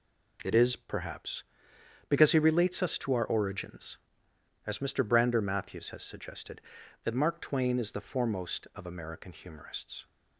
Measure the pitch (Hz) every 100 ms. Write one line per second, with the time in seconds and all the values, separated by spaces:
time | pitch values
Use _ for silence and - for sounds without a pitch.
0 | _ _ _ _ 98 107 123 123 - 95
1 | 87 - - - - _ - - - -
2 | _ 139 151 160 156 156 180 - 175 -
3 | - 123 113 113 98 98 - - - -
4 | _ _ _ _ _ _ - 104 139 -
5 | 107 120 120 117 101 95 - 85 - -
6 | - - - - - - - - - -
7 | - 117 156 - - 131 127 123 113 -
8 | - 131 120 98 90 - - - 90 90
9 | 80 82 92 85 85 78 - - - -
10 | - _ _